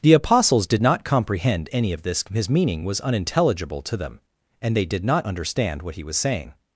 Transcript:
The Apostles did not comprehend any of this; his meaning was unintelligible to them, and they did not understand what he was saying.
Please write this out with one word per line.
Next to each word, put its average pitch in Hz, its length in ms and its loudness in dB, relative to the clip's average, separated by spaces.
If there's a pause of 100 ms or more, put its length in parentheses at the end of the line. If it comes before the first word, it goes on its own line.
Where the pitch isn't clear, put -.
The 156 100 8
Apostles 151 520 4
did 110 180 2
not 123 240 2
comprehend 101 680 0
any 117 200 0
of 80 120 -6
this; 87 280 -2
his 104 160 -2
meaning 117 360 0
was 98 160 -4
unintelligible 92 840 -2
to - 140 -6
them, 71 240 -10 (420)
and 113 140 0
they 101 100 2
did 87 180 -4
not 143 220 0
understand 87 560 -4
what 82 140 -10
he 78 80 -12
was 78 140 -8
saying. 85 360 -4 (220)